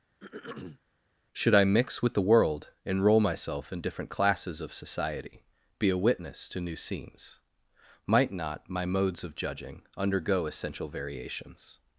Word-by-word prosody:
Should 115 - +2
I 100 -1 +9
mix 115 +7 +3
with 120 0 +1
the 100 - +2
world, 95 -7 +4
enroll 105 +3 +4
myself 100 -6 0
in - - -6
different - - -6
classes 95 -4 0
of 80 - -8
society, - - -1 0.4
be 100 -3 +2
a 90 - +1
witness 90 -4 -1
to 95 - -6
new 85 -2 -6
scenes; - - -2 0.7
might 115 +5 +4
not 80 -4 -7
my 90 0 -3
modes 95 -1 0
of 80 -3 -10
judging - - -7
undergo 95 -2 0
essential 75 - -2
variations? 70 -2 -9
95 Hz, 140 wpm, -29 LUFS, 85-105 Hz, 0.7 s, I